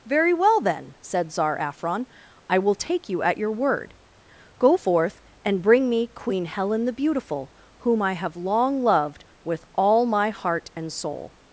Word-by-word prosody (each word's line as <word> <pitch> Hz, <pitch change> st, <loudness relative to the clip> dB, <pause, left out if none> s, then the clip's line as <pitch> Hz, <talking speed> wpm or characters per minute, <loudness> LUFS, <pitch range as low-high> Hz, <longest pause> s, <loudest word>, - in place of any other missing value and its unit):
"Very 315 Hz, +8 st, +4 dB
well, 415 Hz, +5 st, +5 dB
then," -, -, -3 dB
said 175 Hz, -4 st, -3 dB
Tsar 155 Hz, -2 st, -1 dB
Afron, 170 Hz, -, -4 dB, 0.4 s
"I 185 Hz, -, +4 dB
will 200 Hz, +2 st, +3 dB
take 340 Hz, -, -3 dB
you 185 Hz, -4 st, -3 dB
at 175 Hz, +1 st, +2 dB
your 215 Hz, 0 st, -2 dB
word. 260 Hz, +5 st, -1 dB, 0.6 s
Go 255 Hz, +6 st, +6 dB
forth 180 Hz, -, +1 dB, 0.2 s
and 200 Hz, -3 st, 0 dB
bring 240 Hz, +6 st, +6 dB
me 235 Hz, 0 st, +1 dB
Queen 190 Hz, -6 st, -4 dB
Helen 200 Hz, +6 st, -2 dB
the 250 Hz, -, -1 dB
Beautiful, 240 Hz, -, -3 dB, 0.3 s
whom 235 Hz, -3 st, +1 dB
I 190 Hz, -1 st, +1 dB
have 175 Hz, -2 st, -6 dB
long 235 Hz, +9 st, 0 dB
loved 150 Hz, -10 st, +2 dB, 0.2 s
with 165 Hz, -1 st, -5 dB
all 215 Hz, +5 st, +5 dB
my 210 Hz, -2 st, +2 dB
heart 175 Hz, -5 st, -4 dB
and 160 Hz, -1 st, -8 dB
soul. 150 Hz, -1 st, -7 dB
205 Hz, 170 wpm, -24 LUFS, 170-245 Hz, 0.6 s, Go